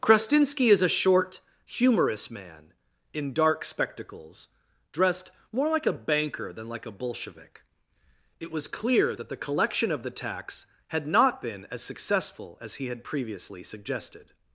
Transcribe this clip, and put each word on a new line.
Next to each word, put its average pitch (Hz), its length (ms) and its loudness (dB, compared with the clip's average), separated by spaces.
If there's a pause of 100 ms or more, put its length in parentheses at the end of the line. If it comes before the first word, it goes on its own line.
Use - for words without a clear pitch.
Krestinsky 247 680 6
is 185 100 8
a 180 80 4
short, 185 520 2 (220)
humorous 175 680 2
man, 85 420 -14 (400)
in 143 200 -6
dark 156 300 2
spectacles, 92 840 -6 (440)
dressed 180 400 0 (200)
more 277 180 0
like 311 160 0
a 190 80 2
banker 131 640 -2
than 113 160 -10
like 117 160 -8
a 117 60 -8
Bolshevik. 101 720 -8 (760)
It - 100 -10
was 147 160 -2
clear 202 480 2
that - 160 -8
the 135 80 -6
collection 185 540 -2
of 131 140 -2
the 123 80 -6
tax - 560 -8 (220)
had 151 180 -4
not 240 340 2
been 101 300 -8
as 123 100 -4
successful - 800 -2
as 117 140 -4
he 131 140 -4
had 120 180 -8
previously 101 580 -6
suggested. - 680 -8 (220)